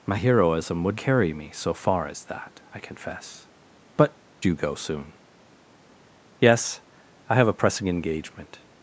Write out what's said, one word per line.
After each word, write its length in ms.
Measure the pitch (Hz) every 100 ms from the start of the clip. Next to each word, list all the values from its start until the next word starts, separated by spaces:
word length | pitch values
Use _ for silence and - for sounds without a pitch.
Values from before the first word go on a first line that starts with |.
"My 100 | -
heroism 680 | 98 113 120 87 80 78 85
would 160 | 90 107
carry 360 | - 131 87
me 180 | 78 76
so 220 | - 90
far 320 | 82 - 92 76
as 180 | 73
that, 360 | - - - - -
I 60 | -
confess. 720 | - - - 90 - - - _ _ _ _ -
But 220 | 151 - _ _
you 100 | 98
go 200 | 80 76
soon?" 380 | 69 - 76 73 - _ _ _ _ _ _ _ _ _ _ _ _
"Yes, 420 | 117 117 - - _ - _ - -
I 60 |
have 120 | 117 113
a 60 |
pressing 340 | - 104 - 98
engagement." 720 | 87 80 78 - - 85 - - _